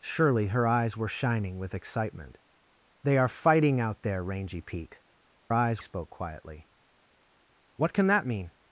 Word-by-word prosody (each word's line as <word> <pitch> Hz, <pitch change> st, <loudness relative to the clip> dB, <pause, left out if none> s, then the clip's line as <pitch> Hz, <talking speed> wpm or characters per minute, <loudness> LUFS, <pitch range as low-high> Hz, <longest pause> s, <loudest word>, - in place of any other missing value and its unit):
Surely 130 Hz, -10 st, +2 dB
her 120 Hz, +4 st, +2 dB
eyes 115 Hz, -2 st, +2 dB
were 110 Hz, 0 st, -2 dB
shining 110 Hz, -7 st, -2 dB
with 95 Hz, -1 st, -8 dB
excitement. 95 Hz, -, -4 dB, 0.7 s
"They 140 Hz, 0 st, +4 dB
are 130 Hz, -1 st, +5 dB
fighting 150 Hz, +1 st, +4 dB
out 110 Hz, -3 st, -3 dB
there, 95 Hz, -4 st, -2 dB
Rangy 95 Hz, -2 st, -7 dB
Pete," 80 Hz, 0 st, -11 dB, 0.5 s
eyes 115 Hz, -2 st, +2 dB
spoke -, -, -7 dB
quietly. 80 Hz, 0 st, -12 dB, 1.1 s
"What 160 Hz, +5 st, +1 dB
can 200 Hz, -1 st, +4 dB
that 200 Hz, -5 st, +4 dB
mean?" 100 Hz, -8 st, -5 dB
110 Hz, 145 wpm, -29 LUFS, 95-130 Hz, 1.1 s, are